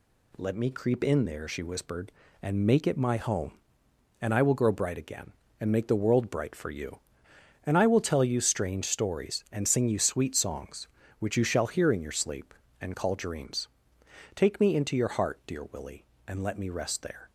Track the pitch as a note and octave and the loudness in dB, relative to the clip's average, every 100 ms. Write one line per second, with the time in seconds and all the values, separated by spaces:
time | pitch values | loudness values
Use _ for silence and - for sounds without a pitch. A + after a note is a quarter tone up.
0 | _ _ _ - F#2 F#2+ B2 C3 B2 B2 | _ _ _ -6 -6 -2 -4 -2 -2 0
1 | - D3 G2+ D2+ D#2+ - E2+ F2+ - E2+ | 2 2 2 -4 -8 -8 -6 -8 -6 -8
2 | F#2+ _ _ _ G2 G2+ G2+ C#3 E3+ D3+ | -8 _ _ _ -4 2 4 4 4 0
3 | B2+ A#2 - G2 D2+ - _ _ _ _ | 0 0 0 -2 -4 -10 _ _ _ _
4 | _ _ A2+ A2 C#3 C3 A#2 G2 F#2 E2 | _ _ 0 4 4 4 2 2 -4 -4
5 | D#2+ - - _ _ _ A2 A2 A2+ A2 | -10 -14 -16 _ _ _ 2 2 2 2
6 | G#2+ B2 A2 D#2 D2+ - - C#2+ C2+ - | 4 4 2 -6 -8 -10 -10 -8 -10 -12
7 | _ _ _ - - _ - D#3+ A3+ A3+ | _ _ _ -20 -20 _ 2 4 6 4
8 | - C#3+ B2+ B2 - - F#2 F#2+ - - | 4 2 4 2 0 0 -2 -2 -4 -2
9 | G#2 D#2 C2 - _ G#2 G2+ C3 B2 G#2 | -2 -2 -6 -8 _ -4 0 2 2 2
10 | - C3 C3+ - G2 D2 - - - _ | 0 2 0 0 -2 -4 -10 -16 -18 _
11 | - _ G#2+ A#2+ A#2 B2+ A2+ - E3 G2+ | -20 _ -2 2 4 2 2 2 4 2
12 | D2+ - - C#2 - - _ _ F#2 F#2 | -2 -6 -6 -8 -12 -20 _ _ -10 -4
13 | F#2+ G2 F2+ D#2+ B1+ - - _ _ _ | -2 -2 -4 -8 -8 -10 -10 _ _ _
14 | _ - - - G3 - G3+ D#3 C3+ C3 | _ -20 -20 2 2 4 2 4 0 0
15 | A#2 - E2+ - - D#2 C#2 C#2 C#2 C#2+ | 0 0 -2 -2 -10 -10 -10 -12 -12 -14
16 | _ _ - F#2+ G2 G2+ F#2+ F2 D2+ - | _ _ -10 -4 -4 -4 -6 -4 -4 -6
17 | - - - | -8 -14 -16